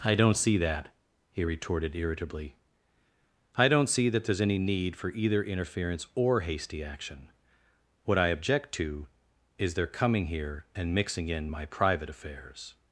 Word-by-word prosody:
"I 110 -1 +4
don't 110 -1 +6
see 110 -2 +5
that," 80 -4 -2 0.4
he - - -2
retorted 80 -1 -3
irritably. 80 -3 -5 1.0
"I 125 +1 +8
don't 145 -2 +5
see 120 +1 +4
that 115 -1 0
there's 105 -3 0
any 100 -2 +3
need 95 -2 -1
for 90 -1 -5
either 110 -2 +1
interference 90 -3 -4
or 125 -1 +3
hasty 80 -1 -6
action. 70 -2 -11 0.7
What 100 - +3
I 90 -2 +5
object 110 - 0
to 75 -3 -5 0.5
is 90 -4 -1
their 85 0 0
coming 110 -1 +1
here 75 -1 -7
and 85 -3 -3
mixing 95 -4 0
in 80 -2 -4
my 75 -1 -7
private 85 -2 +1
affairs." 80 - -13
90 Hz, 160 wpm, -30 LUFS, 80-105 Hz, 1.0 s, I